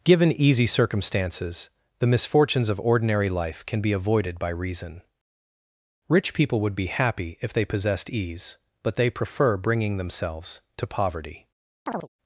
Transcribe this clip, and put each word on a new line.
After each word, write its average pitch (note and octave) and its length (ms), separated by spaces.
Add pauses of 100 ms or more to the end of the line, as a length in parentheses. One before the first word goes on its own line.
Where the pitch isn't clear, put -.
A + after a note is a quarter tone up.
Given E3+ 280
easy C#3 340
circumstances, F#2+ 1040 (300)
the B2 80
misfortunes B2 640
of G2 100
ordinary A2 500
life E2+ 380
can A2 140
be G#2 100
avoided G2 480
by F2 100
reason. F2 540 (1040)
Rich F3 240
people B2+ 260
would G#2 160
be F#2+ 120
happy F#2 540
if A#2+ 120
they A2 120
possessed G2+ 440
ease, F2 480 (240)
but A2+ 140
they B2 160
prefer A#2+ 460
bringing G#2+ 400
themselves F2 640 (160)
to - 100
poverty. E2 580 (800)